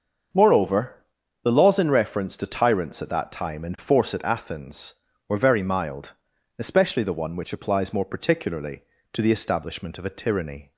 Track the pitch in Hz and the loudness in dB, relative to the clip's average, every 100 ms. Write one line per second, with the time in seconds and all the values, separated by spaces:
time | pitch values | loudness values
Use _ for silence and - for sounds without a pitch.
0 | _ _ _ 185 208 127 90 98 123 - | _ _ _ 4 6 6 4 0 -2 -14
1 | _ _ _ _ 120 123 190 196 165 131 | _ _ _ _ 2 6 6 4 2 2
2 | 104 101 95 - 98 - 120 101 80 - | 0 -4 -6 -6 -8 0 2 2 -2 -6
3 | 73 85 - - 87 78 85 87 - 139 | -4 -6 -6 -8 -8 -6 -8 -10 2 2
4 | 110 98 92 117 - 80 67 - - _ | 2 -4 -4 -6 -6 -12 -10 -10 -10 _
5 | _ _ _ 104 131 117 95 92 80 69 | _ _ _ 2 2 2 0 -2 -2 -8
6 | - _ _ _ _ - - 185 185 - | -14 _ _ _ _ -6 0 2 2 0
7 | 98 80 80 87 87 104 - 98 92 104 | -2 -4 -6 -6 -8 -8 -2 0 0 -4
8 | 95 - - 165 98 82 73 67 _ _ | -4 -4 0 0 -2 -6 -8 -12 _ _
9 | _ - 110 107 - 85 80 - 85 - | _ 0 2 2 2 -2 -4 -8 -10 -8
10 | 92 - 117 98 78 71 76 | -8 -4 -2 -2 -4 -12 -18